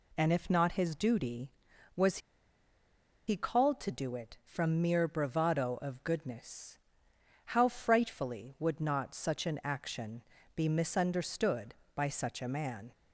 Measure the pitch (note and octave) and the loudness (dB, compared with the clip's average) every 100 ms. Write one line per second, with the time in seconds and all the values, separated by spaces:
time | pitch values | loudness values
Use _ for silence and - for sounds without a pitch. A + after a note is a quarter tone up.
0 | _ - D#3+ E3+ - F3 E3+ - F3 D3+ | _ 0 2 2 2 2 2 2 -2 0
1 | G#3+ A3 B2 A#2+ C3+ _ _ - - - | 0 2 -2 -6 -10 _ _ -20 -14 0
2 | F#3+ - _ _ _ _ _ _ _ _ | 0 0 _ _ _ _ _ _ _ _
3 | _ _ - G3+ - A#3+ C#4 C#4+ - C3 | _ _ -4 -2 0 2 2 2 -6 -4
4 | C3 B2 A2+ - _ - D#3+ D#3+ E3+ E3+ | -6 -6 -10 -18 _ -2 2 2 4 4
5 | E3 E3 C#3+ D#3+ E3 D#3 B2 B2 C#3+ C3 | 2 0 0 2 2 2 0 -2 -6 -6
6 | - E3 C3+ A2+ - - - - _ _ | -2 -2 -2 -10 -12 -16 -16 -20 _ _
7 | _ _ _ _ - - B3 - - A3+ | _ _ _ _ -2 4 4 2 4 4
8 | A#3 - B2+ A2+ B2 - D#3+ D#3+ D#3 C#3+ | 4 -2 -6 -6 -10 -2 -2 0 0 0
9 | B2 - - D3+ E3+ D3+ C#3+ C#3 - - | -2 -4 -4 -2 -2 -2 -4 -4 -6 -8
10 | A2 A#2 - - - - D#3+ D#3 E3 F#3+ | -8 -10 -16 -20 -12 0 2 2 2 0
11 | F3+ F3+ E3 - G#3+ A#2+ G#2 - _ - | 2 0 -4 0 0 0 -6 -18 _ -4
12 | C#3+ - B2 - B2 C#3+ D3 A2 A#2 _ | -4 -2 -6 -4 -6 -4 -4 -6 -12 _
13 | _ | _